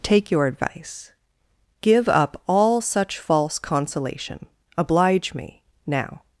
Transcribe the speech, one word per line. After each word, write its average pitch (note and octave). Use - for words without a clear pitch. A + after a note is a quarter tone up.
"Take G#3
your D3
advice. -
Give A#3
up -
all A3
such -
false D#3
consolation, -
oblige F3
me, -
now." C3+